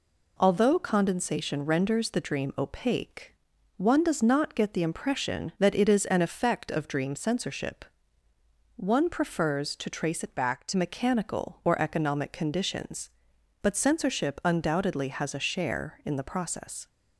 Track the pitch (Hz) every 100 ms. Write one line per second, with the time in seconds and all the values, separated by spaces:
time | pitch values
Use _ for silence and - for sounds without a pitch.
0 | _ _ _ _ 190 175 240 359 - 208
1 | 196 180 - 156 - 143 143 160 202 226
2 | 226 180 - 143 135 - 139 - 254 180
3 | - - - _ _ _ _ - 190 285
4 | 330 294 220 277 302 - 208 185 165 -
5 | - 269 - - 160 _ 202 196 208 202
6 | - 180 170 - 240 202 - 156 147 143
7 | 131 143 220 240 - - - - - _
8 | _ _ _ _ _ _ _ - 190 247
9 | 339 - 302 - 160 143 147 - - -
10 | 160 165 - - 127 131 - 190 175 -
11 | 254 247 - 107 - - 170 170 156 170
12 | 151 143 139 - 156 175 196 - - -
13 | - _ _ _ _ _ 202 - 269 320
14 | 277 - 143 - 175 170 156 160 196 143
15 | 135 - 143 139 - - 156 76 147 -
16 | - 139 135 190 170 - - - - _
17 | _